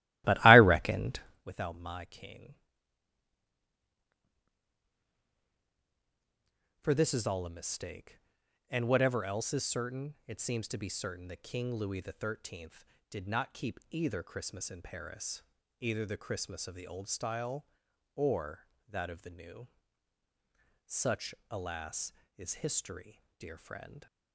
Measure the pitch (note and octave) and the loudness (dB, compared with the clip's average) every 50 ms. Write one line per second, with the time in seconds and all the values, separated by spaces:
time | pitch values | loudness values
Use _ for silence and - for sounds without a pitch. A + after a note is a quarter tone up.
0 | _ _ _ _ - G#2+ G2 - - A2+ A#2 B2 A2 F2+ E2 E2 - - G2+ G2 | _ _ _ _ 0 0 0 10 12 12 12 12 12 12 8 4 2 -2 -2 -2
1 | G#2 A#2 - - - - - _ _ F#2+ F#2+ - G2 E2+ F2 E2+ E2+ E2+ F2 F2+ | -2 -6 -6 -8 -14 -16 -20 _ _ -14 -8 -8 -8 -8 -8 -10 -12 -10 -10 -10
2 | E2+ - - - - - G2+ - - - C#3+ _ _ _ _ _ _ _ _ _ | -12 -16 -18 -18 -18 -18 -18 -18 -20 -20 -20 _ _ _ _ _ _ _ _ _
3 | _ _ _ _ _ _ _ _ _ _ _ _ _ _ _ _ _ _ _ _ | _ _ _ _ _ _ _ _ _ _ _ _ _ _ _ _ _ _ _ _
4 | _ _ _ _ _ _ _ _ _ _ _ _ _ _ _ _ _ _ _ _ | _ _ _ _ _ _ _ _ _ _ _ _ _ _ _ _ _ _ _ _
5 | _ _ _ _ _ _ _ _ _ _ _ _ _ _ _ _ _ _ _ _ | _ _ _ _ _ _ _ _ _ _ _ _ _ _ _ _ _ _ _ _
6 | _ _ _ _ _ _ _ _ _ _ _ _ _ _ _ _ - D#3+ C#3+ C3+ | _ _ _ _ _ _ _ _ _ _ _ _ _ _ _ _ -2 0 2 2
7 | D#3+ - - B2+ G#2+ A2 G2 F#2 F2+ E2+ E2+ E2 - - - - F#2+ F2 - F#2 | 2 2 0 -2 -2 -2 -4 -4 -4 -8 -10 -10 -10 -10 -10 -8 -10 -10 -12 -14
8 | - - - - _ _ _ _ _ _ _ _ _ _ - B2 A#2+ A#2 C3 B2 | -18 -20 -20 -20 _ _ _ _ _ _ _ _ _ _ -6 -4 0 2 4 4
9 | C3 C3 B2 A2+ F#2 F#2+ G2 A2 A#2 - - C3+ - - - B2+ A#2+ B2 B2+ C3+ | 4 2 2 -2 -4 -4 -4 -6 -4 -4 -4 -4 -4 -2 -4 -4 -4 -6 -8 -8
10 | C#3 D3 D3+ - _ - A2 - - - B2 A2+ G#2+ - - G#2 G2+ F#2+ - - | -10 -10 -12 -16 _ -14 -12 -8 -6 -4 -4 -4 -4 -6 -8 -8 -8 -8 -8 -8
11 | - G2 F2+ F2 F2 F2 E2+ - - - - B2 B2 B2 A#2+ A2 G#2+ G2 G2 F#2 | -8 -8 -10 -10 -12 -14 -14 -14 -14 -10 -8 -6 -4 -4 -4 -4 -4 -4 -4 -6
12 | F2+ - - - - G#2+ A2 - - - G2+ F2 E2 D2+ - - - _ - _ | -6 -10 -10 -6 -6 -6 -6 -8 -12 -16 -14 -14 -16 -18 -20 -20 -20 _ -20 _
13 | _ _ - G#2+ F#2 G2 G#2+ A#2+ C3+ - - - - A#2+ - - _ _ - D#3+ | _ _ -12 -10 -8 -4 -4 -4 -4 -6 -10 -8 -8 -8 -8 -10 _ _ -8 -4
14 | E3+ C3+ G#2 F2+ E2 - - - - - - F#2 - - F#2+ F2 - - - F2 | -4 -4 -4 -6 -8 -8 -12 -10 -10 -10 -12 -12 -12 -12 -14 -16 -16 -14 -14 -12
15 | E2 D#2+ - A2 - - - - - _ _ _ _ _ _ _ A#2+ A#2 A2 A2 | -12 -14 -14 -12 -12 -12 -12 -12 -16 _ _ _ _ _ _ _ -6 -4 -4 -4
16 | A2 F#2+ G2+ - - - A2+ - - - F#2+ - - F#2+ F2+ F#2 F2+ - F2 F#2 | -4 -6 -8 -10 -8 -8 -8 -8 -8 -10 -10 -12 -12 -12 -12 -14 -12 -12 -12 -12
17 | G2 - - - - A2+ A2+ A#2 A#2+ B2 C3 D3 - _ _ _ _ _ _ _ | -8 -8 -8 -6 -6 -6 -6 -6 -6 -6 -8 -10 -12 _ _ _ _ _ _ _
18 | _ _ _ C#3 C#3+ C#3+ A2+ F2 D2+ D2 D#2+ - - _ _ _ _ - G2+ F#2+ | _ _ _ 0 0 2 2 0 -2 -8 -12 -16 -20 _ _ _ _ -10 -8 -6
19 | F2 E2+ E2+ E2+ - F2+ F2 F2 E2 E2+ F2 A#2 B2 - _ _ _ _ _ _ | -6 -6 -8 -12 -14 -18 -16 -16 -16 -16 -16 -18 -18 -20 _ _ _ _ _ _
20 | _ _ _ _ _ _ _ _ _ _ _ _ _ _ _ _ _ _ - - | _ _ _ _ _ _ _ _ _ _ _ _ _ _ _ _ _ _ -10 -4
21 | - C3 G#2+ - - - - _ _ _ A2+ G2 F2+ F2 E2+ E2 D#2 D#2 - - | -2 -2 -2 -2 -6 -14 -14 _ _ _ -10 -10 -8 -8 -8 -8 -10 -10 -10 -10
22 | - - - - _ _ _ - F#2+ - - - - D3+ - - - - F2+ E2+ | -10 -12 -14 -20 _ _ _ -14 -12 -12 -10 -8 -6 -4 -4 -4 -6 -8 -14 -14
23 | - G#2+ - - _ _ _ _ - E2 E2 E2 - - - - - - A#2+ D3 | -16 -20 -20 -20 _ _ _ _ -16 -16 -14 -16 -14 -14 -14 -14 -14 -16 -18 -20
24 | C#3+ - _ _ _ _ | -20 -20 _ _ _ _